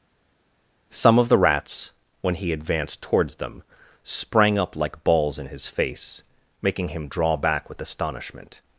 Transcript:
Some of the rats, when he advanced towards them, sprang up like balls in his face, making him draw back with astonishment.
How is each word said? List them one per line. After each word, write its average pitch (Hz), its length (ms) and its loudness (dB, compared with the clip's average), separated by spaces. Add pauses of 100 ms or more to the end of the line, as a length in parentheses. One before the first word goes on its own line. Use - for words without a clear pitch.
(920)
Some 113 280 6
of 120 80 2
the 123 100 6
rats, - 540 0 (300)
when 90 120 0
he 87 180 -4
advanced 78 480 -2
towards 87 360 0
them, 58 260 -10 (400)
sprang 104 560 2
up 92 180 0
like 76 280 -4
balls 76 340 2
in 71 100 -8
his 69 200 -10
face, - 560 -6 (400)
making 92 260 -2
him 76 180 -6
draw 80 280 0
back 76 340 -2
with - 100 -12
astonishment. - 800 -8 (160)